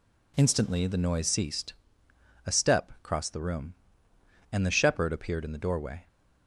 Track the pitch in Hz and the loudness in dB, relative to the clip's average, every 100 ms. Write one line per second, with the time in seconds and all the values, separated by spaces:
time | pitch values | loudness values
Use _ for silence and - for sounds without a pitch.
0 | _ _ _ - 139 - 98 87 92 95 | _ _ _ 4 4 4 0 0 0 2
1 | 87 85 80 - 78 - - - _ _ | 2 0 0 -2 -2 -6 -10 -18 _ _
2 | _ _ _ - - - - 113 - - | _ _ _ -12 -2 0 4 2 0 -20
3 | - 78 - 80 85 82 76 - _ _ | -6 -4 -4 -6 -4 -4 -8 -16 _ _
4 | _ _ _ _ _ 101 92 - 147 - | _ _ _ _ _ 0 2 4 2 2
5 | 82 78 - 82 78 76 92 87 69 78 | -2 -2 -4 -4 -4 -6 -4 -4 -6 -12
6 | - _ _ _ | -16 _ _ _